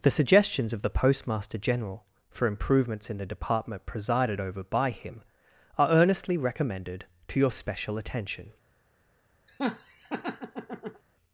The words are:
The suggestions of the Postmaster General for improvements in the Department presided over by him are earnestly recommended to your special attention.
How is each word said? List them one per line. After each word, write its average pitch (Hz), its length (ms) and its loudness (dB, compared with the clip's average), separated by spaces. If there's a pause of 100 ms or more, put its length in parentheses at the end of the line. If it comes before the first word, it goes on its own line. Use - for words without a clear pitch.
The - 80 6
suggestions 135 640 4
of 107 80 -6
the 107 80 -2
Postmaster 113 680 0
General 113 480 -4 (240)
for - 160 0
improvements 117 640 0
in 101 60 -4
the 98 80 -6
Department 107 600 -4
presided 113 540 0
over 95 240 -6
by 127 260 0
him 113 320 -12 (560)
are 147 140 4
earnestly 175 460 4
recommended 98 680 -2 (220)
to - 120 0
your 131 120 4
special 107 480 -4
attention. 107 520 -8 (2750)